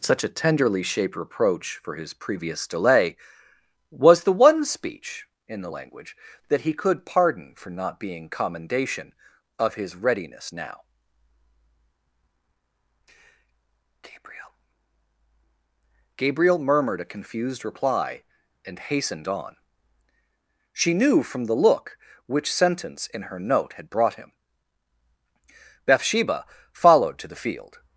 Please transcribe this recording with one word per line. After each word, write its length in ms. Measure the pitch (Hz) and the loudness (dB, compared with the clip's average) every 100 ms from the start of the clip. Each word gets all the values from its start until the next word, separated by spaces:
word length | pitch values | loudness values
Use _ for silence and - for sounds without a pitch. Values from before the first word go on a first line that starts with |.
Such 220 | - 139 | 0 0
a 60 | 104 | -2
tenderly 520 | - 160 156 123 95 | -2 0 2 2 0
shaped 340 | 90 - 95 | -2 -2 -4
reproach 640 | 90 82 - 110 85 - - | -4 -12 0 0 0 -6 -12
for 120 | - | -12
his 200 | 76 78 | -10 -12
previous 500 | - - 95 82 76 | -12 -8 -6 -6 -8
delay 520 | - 85 110 127 87 - - - _ _ _ _ _ | -8 0 4 4 4 -4 -20 -20 _ _ _ _ _
was 320 | 139 147 170 | 4 8 8
the 100 | - | 6
one 320 | 185 277 320 | 8 8 6
speech 600 | 294 - - - - - - _ - | -4 -6 -8 -10 -14 -14 -18 _ -14
in 140 | 110 | -10
the 100 | 90 | -8
language 460 | 76 64 65 - - - - _ | -10 -12 -16 -18 -20 -20 -20 _
that 140 | 143 | -2
he 120 | 160 | 0
could 320 | 151 190 185 - | -2 0 -2 0
pardon 480 | 185 175 104 67 | 2 4 0 -14
for 160 | - 98 | -18 -12
not 300 | 90 92 80 | -6 -6 -6
being 300 | 101 85 80 | -10 -10 -12
commendation 840 | - 98 85 82 127 135 - 69 _ _ _ _ - | -6 -6 -6 -4 -4 -4 -8 -12 _ _ _ _ -4
of 160 | 113 110 | -2 -2
his 200 | 95 90 | -10 -2
readiness 580 | 117 107 78 57 - | -2 -2 -6 -14 -14
now. 300 | 85 69 - _ _ _ _ _ _ _ _ _ _ _ _ _ _ _ _ _ _ _ _ _ _ _ _ _ _ _ _ _ _ _ _ | -12 -14 -16 _ _ _ _ _ _ _ _ _ _ _ _ _ _ _ _ _ _ _ _ _ _ _ _ _ _ _ _ _ _ _ _
Gabriel 480 | - - - - - _ _ _ _ _ _ _ _ _ _ _ _ _ _ _ _ - | -20 -20 -20 -20 -20 _ _ _ _ _ _ _ _ _ _ _ _ _ _ _ _ -4
Gabriel 440 | 135 139 175 180 | -2 2 2 4
murmured 400 | 135 147 127 90 | 2 2 2 -4
a 120 | 87 | -8
confused 520 | 101 98 113 123 127 | -12 -10 -6 -6 -6
reply, 580 | 110 - 135 113 69 64 _ _ _ _ | -10 -4 -2 0 -4 -8 _ _ _ _
and 140 | - 90 | -16 -16
hastened 460 | - 143 - 80 80 | -4 -4 -4 -8 -6
on. 300 | 98 60 _ _ _ _ _ _ _ _ _ _ _ _ | -6 -8 _ _ _ _ _ _ _ _ _ _ _ _
She 180 | - 170 | -4 0
knew 300 | 170 277 196 | 2 4 4
from 240 | 120 127 113 | 2 -6 -2
the 80 | |
look 420 | 113 113 - - - - - - | 4 4 4 -2 -20 -20 -20 -4
which 260 | 139 147 | -4 -2
sentence 560 | - 180 175 80 71 - | 2 2 2 -8 -12 -12
in 80 | 110 | -10
her 180 | 92 92 | -10 -10
note 340 | 98 127 73 | 0 0 0
had 140 | - 78 | -12 -6
brought 280 | 104 113 - | 0 0 0
him. 160 | - _ _ _ _ _ _ _ _ _ _ _ _ - - _ - | -20 _ _ _ _ _ _ _ _ _ _ _ _ -20 -20 _ 2
Bathsheba 580 | 131 - 220 220 76 - - _ | 4 4 0 0 -4 -6 -20 _
followed 460 | - 170 156 85 67 | 4 8 8 4 -4
to 80 | 82 | -14
the 80 | 87 | -8
field. 420 | 120 67 50 - _ | -6 -6 -12 -20 _